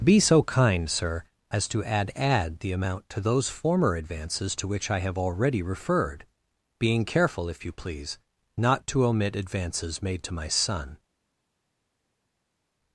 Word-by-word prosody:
'Be 195 +5 +9
so 160 -5 +8
kind, 100 - +3
sir, 85 +2 -1 0.3
as 100 -2 0
to 110 -3 -2
add 105 -3 -1
add 110 -13 +1
the 95 - -4
amount 95 +1 -4
to 110 - -6
those 120 +5 +2
former 165 - +2
advances 85 +3 -4
to 95 - -4
which 100 -1 -3
I 105 - +1
have 95 -1 -3
already 95 +6 0
referred; 125 - -2 0.5
being 115 -1 +2
careful, 160 - +1
if 85 -1 -9
you 85 - -7
please, 75 -5 -9 0.4
not 125 +5 +2
to 135 -3 +3
omit 110 -4 +1
advances 90 -4 -4
made 95 -3 -4
to - - -7
my 80 -2 -6
son. - - 0
95 Hz, 155 wpm, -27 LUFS, 85-120 Hz, 0.5 s, Be